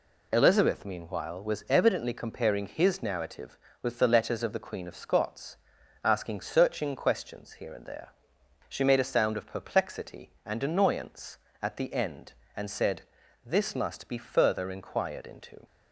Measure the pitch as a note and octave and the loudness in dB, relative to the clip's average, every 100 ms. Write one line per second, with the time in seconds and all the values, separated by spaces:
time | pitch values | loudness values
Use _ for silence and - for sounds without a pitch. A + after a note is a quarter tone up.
0 | _ _ _ A#2 C#3+ G3+ C#3 E2 G2+ F2+ | _ _ _ 6 6 6 2 0 -6 -8
1 | E2+ F2 D#2 F2+ G#2+ G#2 - C#3+ A3 F3+ | -6 -6 -4 -6 -4 -4 2 4 4 2
2 | B2 A#2 A#2 - A2+ G2+ G2+ - F#3 - | -4 -4 -8 0 2 2 -4 2 2 2
3 | G#2+ F2+ D#2+ - B1+ - _ _ B2 - | -4 -2 -4 -8 -12 -14 _ _ -6 2
4 | B2 A#2 A2 A2+ A2+ A2+ - G2 F2 - | 6 6 4 -2 -2 -4 -6 -6 -6 -10
5 | - F3 G#2 - - - _ _ _ _ | 0 2 2 -6 -16 -18 _ _ _ _
6 | A2+ G#2+ - G2+ - D#3+ E3+ - D3 C3+ | 0 0 0 -6 0 4 4 2 -4 0
7 | C3+ A2+ - - - - D#2+ C2+ A1+ G1+ | 0 0 -6 -16 -16 -14 -12 -12 -10 -12
8 | - _ _ _ _ _ _ - C3+ C3+ | -12 _ _ _ _ _ _ 0 4 4
9 | B2+ A#2+ A2 G#2+ - G2 - F#3+ F#3 - | 4 2 2 0 -6 -10 0 0 0 -10
10 | - - - _ G2+ A2 C#3 F3 F#3+ F2+ | -10 -12 -16 _ -6 -4 0 2 2 2
11 | B1+ - - - _ _ G#2+ - C3 C3+ | -6 -12 -16 -16 _ _ -6 -4 -4 -2
12 | F#2+ C#2+ - - _ - G#2 - G#2+ F#2 | -2 -6 -16 -20 _ -8 -6 0 0 0
13 | - _ _ _ A#2 E3+ G3+ C3 F#2+ - | -10 _ _ _ -2 -2 0 -4 -4 -6
14 | - A#2+ - - C3+ F#2 F#2 F#2+ - A#2 | -8 -8 0 4 4 2 -4 -6 -4 -4
15 | E2+ D2 B1 G#1+ - - - _ _ | -4 -6 -10 -14 -16 -18 -20 _ _